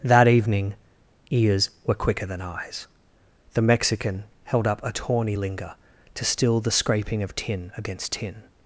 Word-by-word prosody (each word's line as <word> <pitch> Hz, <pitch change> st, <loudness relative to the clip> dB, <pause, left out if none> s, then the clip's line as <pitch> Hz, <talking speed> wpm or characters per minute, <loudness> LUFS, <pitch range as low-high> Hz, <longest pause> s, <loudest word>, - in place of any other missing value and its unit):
That 120 Hz, -2 st, +8 dB
evening 105 Hz, -4 st, +4 dB, 0.6 s
ears 105 Hz, -5 st, +3 dB, 0.2 s
were -, -, +3 dB
quicker -, -, -2 dB
than 90 Hz, -1 st, -8 dB
eyes. 90 Hz, -2 st, -8 dB, 0.7 s
The 120 Hz, -, +1 dB
Mexican 110 Hz, -3 st, +2 dB, 0.2 s
held 120 Hz, -3 st, 0 dB
up 105 Hz, -1 st, +1 dB
a -, -, -5 dB
tawny 115 Hz, -4 st, -1 dB
linger 95 Hz, -2 st, -6 dB, 0.4 s
to -, -, -7 dB
still 115 Hz, -3 st, +3 dB
the 115 Hz, 0 st, -2 dB
scraping 105 Hz, 0 st, +1 dB
of 95 Hz, -, -8 dB
tin 95 Hz, -5 st, -5 dB
against 95 Hz, -4 st, -6 dB
tin. -, -, -6 dB
105 Hz, 150 wpm, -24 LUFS, 100-115 Hz, 0.7 s, That